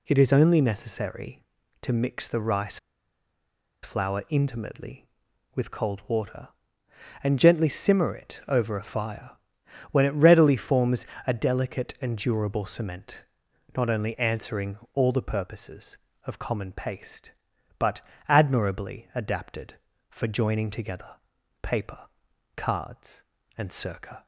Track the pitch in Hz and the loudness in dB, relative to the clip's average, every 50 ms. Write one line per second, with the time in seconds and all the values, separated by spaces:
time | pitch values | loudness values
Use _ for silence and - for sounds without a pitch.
0 | _ - 143 135 139 127 139 139 156 170 170 160 135 117 101 - - 110 - - | _ 2 4 4 6 6 8 6 6 6 6 4 4 2 0 -2 -8 -12 -8 -6
1 | 107 92 - - 101 - 123 _ _ _ _ _ _ _ _ _ - - 123 117 | -6 -6 -6 -10 -12 -12 -14 _ _ _ _ _ _ _ _ _ -4 -2 0 0
2 | 117 - _ - - - - 117 107 110 104 98 101 101 - - _ _ _ _ | -2 -2 _ -8 -8 -4 -4 -2 0 0 0 -2 -2 -4 -8 -12 _ _ _ _
3 | _ _ _ _ _ _ _ _ _ _ _ _ _ _ _ _ - - - 110 | _ _ _ _ _ _ _ _ _ _ _ _ _ _ _ _ -20 -8 -4 -4
4 | 95 95 98 101 - _ 156 139 143 135 - 113 104 - - - - 120 127 - | -2 -2 -2 -4 -4 _ 0 0 0 0 -2 -6 -8 -8 -10 -12 -12 -14 -14 -16
5 | _ _ _ _ _ _ _ _ _ _ _ 127 120 - - - 117 104 101 98 | _ _ _ _ _ _ _ _ _ _ _ -6 -6 -6 -4 -4 -4 -4 -4 -8
6 | - - 117 110 104 - - - 127 - _ _ _ _ _ _ _ _ _ - | -6 -2 -2 -2 -2 -4 -12 -18 -18 -18 _ _ _ _ _ _ _ _ _ -20
7 | - - - - - 143 139 127 - 165 175 156 160 147 - - - - 196 196 | -20 -20 -20 -4 0 0 2 6 6 6 6 6 2 0 0 0 2 4 4 4
8 | 165 107 98 113 - - - - - - 143 127 110 110 104 98 98 - - 113 | 2 -2 -4 -8 -12 -16 -18 -16 -6 0 0 0 0 0 -4 -6 -6 -6 -6 -6
9 | 107 110 104 107 123 - - _ _ _ _ _ _ _ - - - - - 139 | -4 -4 -10 -12 -14 -20 -20 _ _ _ _ _ _ _ -20 -20 -20 0 2 4
10 | 135 139 147 147 143 170 170 160 160 143 139 120 - - 139 127 123 123 123 120 | 4 4 4 6 8 10 10 10 8 6 6 4 2 0 2 2 4 2 0 0
11 | - - - - - - 123 110 - 131 127 127 131 127 - 131 123 - - _ | -2 -10 -16 -6 -4 -4 -2 0 0 0 0 0 -2 -4 -4 -6 -6 -6 -8 _
12 | 139 123 117 107 - 123 113 110 107 104 101 107 101 - - - 110 95 90 92 | -6 -4 -4 -2 -2 -2 0 0 -2 -2 -2 -4 -6 -4 -6 -6 -6 -6 -8 -10
13 | - - - - - _ _ _ _ _ _ _ _ _ _ 131 123 113 113 107 | -12 -12 -14 -14 -14 _ _ _ _ _ _ _ _ _ _ -2 0 0 0 0
14 | 104 113 110 - 120 113 113 110 - - 110 101 98 98 101 104 - _ _ 139 | -2 -4 -2 -2 0 0 0 -2 -4 -4 -4 -4 -4 -4 -6 -10 -16 _ _ 0
15 | 131 127 123 131 - - - 101 92 - - - - - - - - - - _ | 2 2 2 0 -2 0 -4 -4 -4 -4 -10 -14 -14 -14 -14 -14 -14 -16 -16 _
16 | _ _ _ _ _ - 107 - - - 117 107 98 95 - - - - 101 - | _ _ _ _ _ -12 -10 -10 -6 -4 -4 -4 -4 -8 -8 -8 -8 -8 -8 -10
17 | - - - - _ - _ _ _ _ _ _ _ _ _ _ 120 107 104 - | -14 -20 -20 -20 _ -20 _ _ _ _ _ _ _ _ _ _ -2 -2 -2 -4
18 | _ - - - _ - 147 147 156 139 131 117 104 98 95 98 98 101 98 107 | _ -20 -20 -16 _ 6 6 6 6 6 2 2 2 0 -2 -2 -8 -10 -10 -14
19 | - _ _ 123 107 101 101 87 - - - 76 69 - - _ _ _ _ _ | -16 _ _ -6 -4 -4 -4 -6 -6 -10 -12 -14 -14 -14 -18 _ _ _ _ _
20 | _ _ - - - 110 107 - 113 107 110 110 110 107 - - 104 - 92 - | _ _ -6 -4 -4 -2 0 0 2 2 2 0 -2 -4 -4 -6 -8 -8 -10 -10
21 | - - - _ _ _ _ _ _ _ _ _ - - 123 110 - - - - | -12 -18 -20 _ _ _ _ _ _ _ _ _ -4 -2 -2 -2 -2 -6 -16 -18
22 | - _ _ _ _ _ _ _ _ _ _ - - - 104 87 - - - _ | -20 _ _ _ _ _ _ _ _ _ _ -6 -4 -2 -2 -2 -4 -10 -16 _
23 | - - - - _ _ _ _ _ _ _ - 107 95 - - - 95 80 - | -20 -20 -20 -20 _ _ _ _ _ _ _ -10 -8 -6 -4 -4 -4 -4 -8 -10
24 | - - - - _ | -16 -18 -18 -18 _